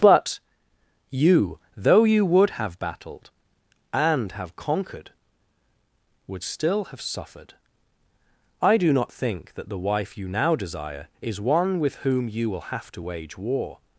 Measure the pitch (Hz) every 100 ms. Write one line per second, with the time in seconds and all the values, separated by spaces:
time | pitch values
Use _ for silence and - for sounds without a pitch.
0 | 202 175 - - _ _ _ _ _ _
1 | _ 127 156 175 92 80 _ - 110 196
2 | 220 214 190 185 202 - 104 87 87 78
3 | 82 73 - _ _ _ _ _ _ 131
4 | 160 151 101 107 90 - - 170 185 78
5 | - _ _ _ _ _ _ _ _ _
6 | _ _ - 95 - - 160 208 196 123
7 | - - 80 80 76 _ _ _ _ _
8 | _ _ _ _ _ _ 180 214 175 139
9 | - - 127 90 78 - - 98 95 104
10 | 101 - 95 98 147 151 92 82 76 71
11 | - _ 117 101 107 156 185 185 147 -
12 | 135 127 120 110 113 90 - 127 - -
13 | 87 87 80 - 104 135 87 - _